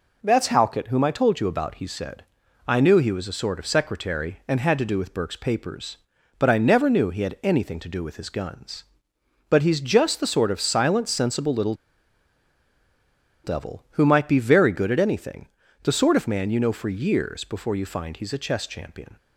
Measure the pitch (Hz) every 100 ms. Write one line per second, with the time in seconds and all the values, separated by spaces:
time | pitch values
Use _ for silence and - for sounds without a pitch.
0 | _ _ 202 247 - 240 113 - - 127
1 | 143 - 247 185 101 82 78 - 95 -
2 | - - _ _ _ _ - 123 147 196
3 | 120 92 98 - 110 87 - 156 - 95
4 | 95 78 78 95 - 131 151 147 110 98
5 | 90 92 82 - - 113 - - - -
6 | _ _ _ _ 127 110 117 240 294 220
7 | 98 90 98 - 196 165 98 85 87 90
8 | 80 - - 107 90 - - - _ _
9 | _ _ _ _ _ 151 160 156 135 214
10 | 320 - 285 151 110 95 - 113 131 214
11 | 226 - 123 - 147 117 104 110 _ _
12 | _ _ _ _ _ _ _ _ _ _
13 | _ _ _ _ - 78 - - _ -
14 | 147 147 147 139 113 170 151 90 98 131
15 | 202 127 - - - _ _ _ - -
16 | 285 294 - 101 95 117 120 107 110 98
17 | 165 135 67 - - 104 120 101 98 92
18 | 82 80 101 139 - 120 - - - -
19 | - - _